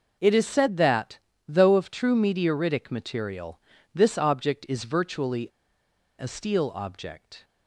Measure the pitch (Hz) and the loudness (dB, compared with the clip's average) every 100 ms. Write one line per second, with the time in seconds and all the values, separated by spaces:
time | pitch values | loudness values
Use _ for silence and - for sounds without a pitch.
0 | _ _ 196 220 214 - 262 175 156 113 | _ _ 2 2 2 0 0 2 2 2
1 | - - _ _ - 156 190 196 - - | -2 -20 _ _ -4 4 6 6 0 -4
2 | 247 240 202 185 170 151 170 139 - 120 | 0 2 2 0 0 0 0 -2 -4 -8
3 | - 120 104 95 82 - _ _ _ 156 | -6 -6 -6 -8 -12 -14 _ _ _ 2
4 | 220 - 151 135 147 139 - 127 113 160 | 2 4 0 0 -2 -4 -6 -8 -2 -4
5 | 180 - 131 123 120 _ _ _ _ _ | -2 -4 -4 -4 -8 _ _ _ _ _
6 | _ _ 127 - 214 196 135 95 98 95 | _ _ -12 -8 -2 -2 -2 -4 -10 -10
7 | 85 80 _ - _ _ | -14 -14 _ -20 _ _